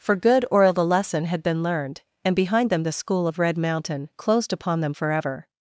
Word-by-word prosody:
For 205 - +2
good 245 +6 +4
or 200 -1 +6
ill 190 -1 +6
the 175 -1 +1
lesson 175 -2 0
had 170 -1 -4
been 165 -1 -1
learned, 155 -5 -4 0.2
and 185 -1 +2
behind 225 +6 +2
them 175 - +2
the 160 0 -2
school 180 +3 -2
of 165 -2 -3
Red 170 -1 +1
Mountain 160 -3 -3
closed 220 -2 +1
upon 170 -2 -2
them 150 -2 -2
forever. 155 -3 -3
170 Hz, 225 wpm, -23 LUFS, 160-190 Hz, 0.2 s, or